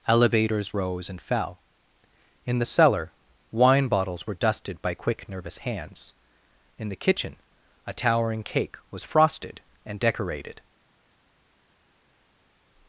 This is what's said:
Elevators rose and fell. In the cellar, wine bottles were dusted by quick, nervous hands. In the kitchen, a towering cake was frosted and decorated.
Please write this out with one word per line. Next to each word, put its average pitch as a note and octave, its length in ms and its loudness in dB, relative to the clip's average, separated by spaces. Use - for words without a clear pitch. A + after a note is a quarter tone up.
Elevators A2 680 2
rose F#2 360 -4
and F#2 120 -8
fell. F#2 380 -4
In B2 140 -2
the A#2+ 60 0
cellar, A2 460 4
wine B2+ 380 4
bottles F#2+ 360 -2
were G2+ 100 -4
dusted G2+ 460 -2
by F2+ 140 -4
quick, - 340 -4
nervous F#2+ 300 -4
hands. - 560 -6
In A2+ 100 -8
the G2 100 -6
kitchen, G2 380 -2
a G2+ 80 -10
towering A2+ 520 0
cake - 320 -4
was - 120 -8
frosted - 580 2
and G#2 140 -10
decorated. F#2 640 -2